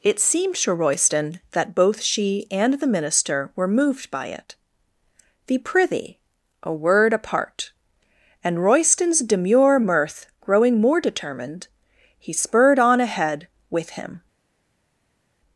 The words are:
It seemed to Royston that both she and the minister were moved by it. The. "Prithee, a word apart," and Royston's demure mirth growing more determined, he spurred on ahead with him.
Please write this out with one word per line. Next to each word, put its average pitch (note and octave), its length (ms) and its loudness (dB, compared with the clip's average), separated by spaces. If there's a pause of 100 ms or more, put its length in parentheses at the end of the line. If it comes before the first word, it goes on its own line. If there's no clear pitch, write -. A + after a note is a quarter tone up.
It G#3 160 0
seemed F#4 360 0
to - 180 -2
Royston D3+ 640 -2 (120)
that - 240 -4
both G3 260 2
she G3+ 480 -4
and A#3 300 0
the D4+ 80 -2
minister D3+ 680 -2
were F#3 120 -2
moved C4 420 -2
by C3 200 -10
it. - 260 -16 (920)
The. C4 100 0
"Prithee, - 640 -2 (440)
a D#3+ 100 -6
word F#3+ 380 2
apart," - 640 -6 (680)
and F3 220 -2
Royston's D#4+ 560 2
demure A#3 580 4
mirth E3+ 500 -2 (120)
growing A3+ 400 2
more D4 220 2
determined, C#3+ 680 -8 (500)
he - 140 -14
spurred C4 480 4
on B3 220 4
ahead E3 480 -4 (200)
with E3 200 -4 (100)
him. - 220 -14 (1300)